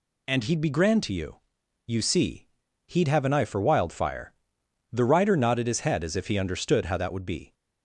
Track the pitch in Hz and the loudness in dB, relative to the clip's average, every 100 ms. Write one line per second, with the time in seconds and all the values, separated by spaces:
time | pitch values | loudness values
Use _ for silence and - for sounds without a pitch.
0 | _ _ - 135 113 165 156 135 202 226 | _ _ -2 -2 0 0 0 2 4 2
1 | - 92 73 - _ _ _ _ - 117 | 0 -4 -4 -10 _ _ _ _ -4 -2
2 | - 185 101 - _ _ _ _ _ 170 | 0 0 0 -4 _ _ _ _ _ 0
3 | 156 151 135 143 117 104 110 147 87 - | 2 2 2 0 0 0 2 2 0 -2
4 | 80 65 - _ _ _ _ _ _ 117 | -4 -4 -14 _ _ _ _ _ _ 0
5 | 120 160 208 175 117 120 120 113 156 101 | 4 4 4 4 2 2 0 -2 -2 -2
6 | 82 92 - 101 95 90 - 127 85 90 | -2 -6 -2 -2 -2 -4 0 0 0 -4
7 | 90 95 92 80 64 _ _ _ | -4 -6 -8 -8 -10 _ _ _